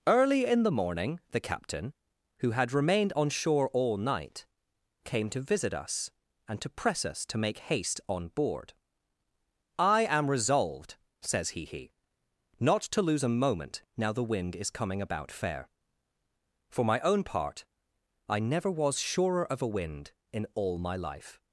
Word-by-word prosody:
Early 265 +1 +7
in 240 -1 +5
the 215 - +4
morning 90 - -1
the - - 0
captain, - - -6 0.5
who 125 - +1
had 125 +2 +1
remained 185 +8 +4
on 150 0 +3
shore 145 -1 +2
all 125 -4 +1
night, 100 - -3 0.6
came 110 -1 -2
to 130 +4 -5
visit 210 +1 +1
us, - - -3 0.4
and - - -6
to - - -6
press - - 0
us - - -4
to - - -4
make 110 -1 -3
haste - - 0
on 90 -3 -3
board. 85 - -3 1.0
"I 210 +5 +6
am 150 -8 +3
resolved," 125 -7 +1 0.3
says - - 0
he - - -7
he, - - -12 0.7
"not 205 - +5
to 215 - +4
lose 155 -7 +2
a 120 -1 +2
moment 120 - 0
now 110 -1 0
the 120 0 -2
wind 90 -5 -2
is 105 - -3
coming 95 +1 -4
about 100 - -6
fair: - - -5 1.0
for 125 - 0
my 110 +1 +3
own 195 +2 +3
part, 75 - -4 0.6
I 105 - +2
never 160 - +1
was 145 -6 +1
surer 180 -1 +2
of 135 - -3
a 120 -5 -1
wind 80 -7 -6 0.2
in 110 0 -4
all 95 -4 -1
my 90 +1 -3
life." 90 -4 -9
125 Hz, 165 wpm, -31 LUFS, 105-175 Hz, 1.0 s, Early